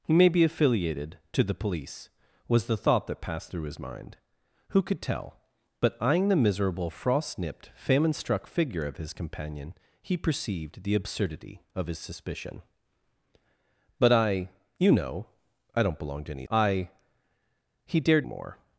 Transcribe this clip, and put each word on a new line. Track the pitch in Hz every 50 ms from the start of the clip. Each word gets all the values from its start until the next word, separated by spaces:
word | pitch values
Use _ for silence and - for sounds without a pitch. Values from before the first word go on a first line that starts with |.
| _
"He | - 156
may | 170 180 180
be | 165 175 165
affiliated | 156 - - 156 131 120 104 87 82 76 69 73 80 85 - _ _ -
to | - 117
the | 92 95
police," | - - 104 90 80 69 - - - - _ _ _ _ _ _ _ _
was | - 120 117 107
the | - 113
thought | 104 - 151 127 110 -
that | - 85 _
passed | - - 82 82 - -
through | - 85 78
his | 73 69 -
mind. | 73 64 60 50 52 - - _ _ _ _ _ _ _ _ _ _ _
"Who | - 196
could | 190 - 196 -
tell?" | - - 82 60 50 - - _ _ _ _ _ _ _ _ _
But | - 117 - -
eyeing | 110 123 151 180 196 202
the | 196
miserable | 160 120 104 92 98 101 95 87 92 87 85
frost | - - - 127 123 147 151 - -
nipped, | - 90 78 - _ - - -
famine | - - - 131 143 156 160 147
struck | - - - 113 95 -
figure | - - - 165 135 92 82 76
of | 71 71
his | - 80 73 -
companion | - 87 78 - - 76 76 76 73 69 71 - _ _ _ _ _ _
he | - 180
perceived | 175 180 170 139 - - - 98 85 78 76 - -
the | 92 101 104
absurdity | 104 90 - - - 107 82 76 71 - 50 98 - _ _ _
of | 92 87
his | 82 82 -
suspicion. | - - 85 - _ 80 78 - - - - - - _ _ _ _ _ _ _ _ _ _ _ _ _ _ _ _ _ _ _ _ _ _ _ _ _ _ _
"But | 123 117
I | 120 117 113 107 98 95 92 92 _ _ _ _ _ _
you | 180 202
know | 160 95 73 64 69 90 107 _ _ _ _ _ _ _ _ _ _
I | 117 113
don't | 92 78 -
belong | 80 71 71 73 76
to | 78
any. | 73 67 65 -
I..." | 110 110 107 101 98 95 90 - _ _ _ _ _ _ _ _ _ _ _ _ _ _ _ _ _ _ _
He | - - 160
dared | 135 160 156 156
more. | 135 - - - - - - _ _ _ _